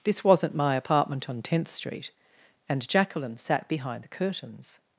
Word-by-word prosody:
This 210 -1 0
wasn't 185 -5 +6
my 145 -2 +2
apartment 140 0 +1
on 120 -3 -6
Tenth 165 +5 -1
Street, - - -5 0.6
and 135 -4 -2
Jacqueline 160 -10 +1
sat 145 +3 -1
behind 135 -6 -5
the - - -21
curtains. 140 - -6
145 Hz, 155 wpm, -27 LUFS, 130-170 Hz, 0.6 s, wasn't